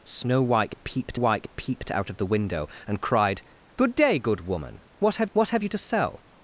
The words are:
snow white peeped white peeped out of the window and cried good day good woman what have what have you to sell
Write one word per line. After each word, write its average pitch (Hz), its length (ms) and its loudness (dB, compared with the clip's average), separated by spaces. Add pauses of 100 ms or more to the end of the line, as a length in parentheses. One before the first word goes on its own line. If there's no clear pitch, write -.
snow 127 380 0
white 120 420 2
peeped - 360 -6
white 117 420 0
peeped - 360 -6
out 98 180 -2
of 92 80 -8
the 101 80 0
window 92 420 0 (200)
and 107 140 -2
cried 104 400 2 (360)
good 247 180 2
day 262 240 4
good 107 220 0
woman 92 420 -6 (160)
what 208 180 2
have 220 160 0
what 214 180 2
have 220 140 0
you 202 60 -4
to 208 80 -4
sell 190 440 -2 (220)